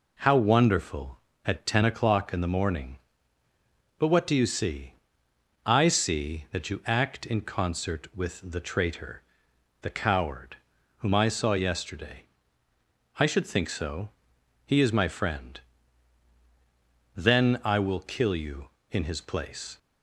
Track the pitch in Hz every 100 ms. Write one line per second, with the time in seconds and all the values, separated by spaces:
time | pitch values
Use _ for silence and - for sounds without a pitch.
0 | _ _ 135 139 104 113 120 90 - 73
1 | 67 - _ _ - 92 - 110 113 110
2 | 113 101 - 90 87 90 98 82 65 67
3 | _ _ _ _ _ _ _ _ _ _
4 | 156 170 170 143 117 - 95 69 67 _
5 | _ _ _ _ _ _ - 123 170 -
6 | - 78 73 80 76 92 - 98 - 117
7 | 135 - - 110 - - 90 85 - 80
8 | - 95 87 - 92 82 - - 87 -
9 | 57 58 _ _ _ _ _ _ 95 -
10 | 113 95 78 67 - - _ _ _ _
11 | 104 101 110 - 117 98 92 87 - 82
12 | 78 - _ _ _ _ _ _ _ _
13 | _ - 156 202 - 101 82 - 76 76
14 | 104 _ _ _ _ _ _ 143 131 110
15 | 87 - 90 71 62 - _ _ _ _
16 | _ _ _ _ _ _ _ _ _ _
17 | _ - 85 123 123 123 110 104 98 92
18 | - - 117 87 76 69 67 _ _ 104
19 | 78 80 - 85 - - - - _ _